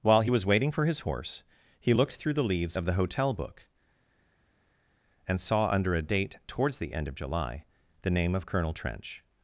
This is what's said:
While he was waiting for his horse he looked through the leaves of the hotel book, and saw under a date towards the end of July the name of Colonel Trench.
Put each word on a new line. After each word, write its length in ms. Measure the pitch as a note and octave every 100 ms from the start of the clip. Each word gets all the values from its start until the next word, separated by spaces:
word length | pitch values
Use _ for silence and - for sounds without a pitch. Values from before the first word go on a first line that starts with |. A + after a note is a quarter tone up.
While 180 | G#2+ A2
he 100 | A2+
was 160 | B2
waiting 260 | F#2+ G2+ C#3+
for 140 | D3+
his 160 | D3+ D3+
horse 420 | - B1+ - - _ _ _ _
he 160 | -
looked 260 | A#2 C#3 -
through 180 | D3+
the 80 | D3
leaves 340 | A#2 F2+ E2+
of 100 | F#2
the 100 | F2
hotel 380 | F2+ F#2 - C#3
book, 360 | G2 C2+ - - _ _ _ _ _ _ _ _ _ _ _ _ _ _ _ -
and 100 | F#2
saw 300 | - G#2+ G#2+
under 260 | G2 F#2
a 80 | E2+
date 360 | D#2 G2 G2 - -
towards 320 | - C#3+ C3
the 160 | E2+
end 140 | D#2+ C#2
of 60 |
July 500 | C2+ C#2 E2 B1+ C2 - _ _ _
the 100 | F#2+
name 240 | F2 E2+
of 120 | F#2 -
Colonel 260 | F#2+ D#2+
Trench. 500 | D#2+ - G#1+ - - _ _